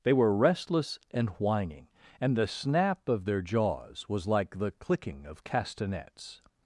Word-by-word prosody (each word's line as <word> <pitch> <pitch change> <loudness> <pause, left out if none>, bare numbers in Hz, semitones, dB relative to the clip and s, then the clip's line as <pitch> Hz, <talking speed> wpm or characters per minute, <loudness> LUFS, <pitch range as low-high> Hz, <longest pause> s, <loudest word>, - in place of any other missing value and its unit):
They 125 - +6
were 115 -6 +6
restless 165 - +3
and 120 -2 0
whining, 100 -5 -2 0.3
and 125 -1 +2
the 110 -2 +3
snap 180 - +1
of 115 -7 +1
their 100 -2 0
jaws 105 +3 -1
was 105 -2 -3
like 100 -3 +1
the 105 +1 -2
clicking 80 - -4
of 75 0 -15
castanets. 100 -4 -5
105 Hz, 155 wpm, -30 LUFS, 95-130 Hz, 0.3 s, They